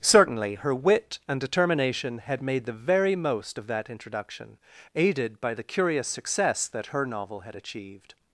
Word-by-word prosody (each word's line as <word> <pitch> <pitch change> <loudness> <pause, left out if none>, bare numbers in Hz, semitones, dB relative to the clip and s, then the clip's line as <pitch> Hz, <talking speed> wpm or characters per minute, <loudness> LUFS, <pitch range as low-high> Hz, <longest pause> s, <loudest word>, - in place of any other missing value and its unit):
Certainly, 115 - +7
her 140 +6 -1
wit 210 - +2
and 140 -2 -2
determination 135 -4 +1
had 135 +3 -5
made 130 -2 -2
the 120 - -5
very 190 +12 +3
most 150 - -3
of - - -10
that 110 0 -4
introduction, 115 -3 -10 0.4
aided 155 - +1
by 120 -2 -1
the - - -10
curious 180 -7 0
success - - 0
that - - -7
her 140 -1 -2
novel 105 -3 -8
had 110 +2 -15
achieved. 100 -1 -13
130 Hz, 165 wpm, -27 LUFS, 110-170 Hz, 0.4 s, Certainly